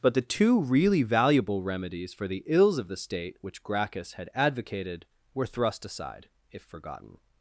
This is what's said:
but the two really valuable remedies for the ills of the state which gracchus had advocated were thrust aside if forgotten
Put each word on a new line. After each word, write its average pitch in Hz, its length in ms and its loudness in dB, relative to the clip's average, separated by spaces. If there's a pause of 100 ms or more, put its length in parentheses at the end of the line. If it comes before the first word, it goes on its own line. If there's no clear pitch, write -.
but 123 140 2
the 131 60 4
two 226 380 4
really 156 440 4
valuable 113 580 4
remedies 90 520 -6
for - 160 -6
the 95 200 -6
ills 175 320 4
of 95 100 -6
the 90 100 -8
state 87 440 -8
which - 220 -12
gracchus 101 500 -4
had 90 220 -12
advocated 104 720 -4 (280)
were 131 140 -4
thrust 113 380 -2
aside 71 420 -12 (240)
if - 120 -16
forgotten 67 540 -16 (240)